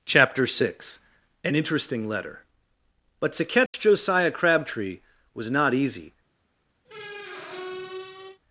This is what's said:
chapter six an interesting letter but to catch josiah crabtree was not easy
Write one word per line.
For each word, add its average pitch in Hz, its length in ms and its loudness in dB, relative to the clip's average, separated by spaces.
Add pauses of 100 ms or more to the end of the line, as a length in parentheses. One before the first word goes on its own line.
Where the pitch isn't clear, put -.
chapter 135 440 4
six - 520 0 (440)
an - 120 -2
interesting 135 540 -2
letter 90 340 -8 (760)
but 156 120 -2
to 165 120 0
catch - 340 2
josiah 180 520 4
crabtree 139 680 0 (360)
was 113 160 -6
not 139 220 2
easy 113 420 -2 (2250)